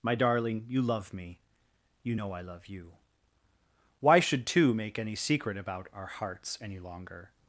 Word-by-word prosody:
My 115 0 +1
darling, 115 -2 +1
you 130 +1 0
love 115 -6 -3
me, 90 -2 -13 0.6
you 120 -1 -3
know 105 -3 -5
I 90 0 -9
love 90 -1 -15
you. 90 -4 -15 1.1
Why 155 +5 +9
should 145 -8 0
two 150 -6 +5
make 110 -1 -5
any 110 -1 -5
secret 115 -5 -1
about 95 -1 -9
our 95 -1 -12
hearts - - -8
any 100 -4 -11
longer?" 90 0 -15
110 Hz, 170 wpm, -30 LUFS, 95-120 Hz, 1.1 s, Why